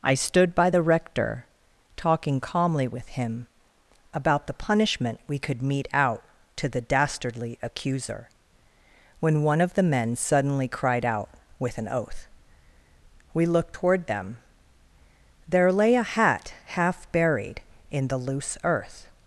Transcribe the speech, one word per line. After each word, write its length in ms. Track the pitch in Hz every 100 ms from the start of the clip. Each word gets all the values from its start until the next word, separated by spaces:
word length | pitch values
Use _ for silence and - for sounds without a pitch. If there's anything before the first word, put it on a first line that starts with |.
I 120 | -
stood 400 | 135 - 180 180
by 160 | 175 180
the 120 | 175
rector 640 | 160 165 - - 113 123 - _ _ _ _ -
talking 420 | 170 160 151 139
calmly 480 | - 175 175 156 131
with 180 | 123 -
him 380 | - 117 117 120 _ _ _ _ _ _
about 340 | 151 147 147 -
the 60 |
punishment 680 | - - 214 214 - 120 113 -
we 100 | 143
could 240 | - 123
mete 280 | 135 139 131
out 300 | 143 135 - _ _ _ -
to 140 | 143
the 100 | 123
dastardly 800 | 113 135 143 - 123 117 117 117
accuser, 680 | - - 139 131 - 104 - _ _ _ _ _ _ _ _ -
when 240 | 160 151
one 160 | 151 151
of 140 | 180
the 80 | -
men 340 | 180 135 113 120
suddenly 540 | - 143 139 139 131
cried 340 | - 131 120
out 240 | 120 110 - - _ -
with 160 | 123 -
an 140 | 107
oath. 400 | 123 - - - - - - - - _ _ - - _
We 100 | 165
looked 300 | 170 170 160
toward 340 | - 180 185 165
them; 320 | 104 95 117 _ _ _ _ _ _ _ _ _ _ -
there 240 | 180 180
lay 240 | 190 220 247
a 80 |
hat 500 | 214 220 208 107 - - -
half 440 | - 175 - -
buried 520 | 170 165 131 101 - - - -
in 160 | 147 135
the 120 | 131
loose 380 | 123 139 - -
earth. 460 | 170 147 - - - _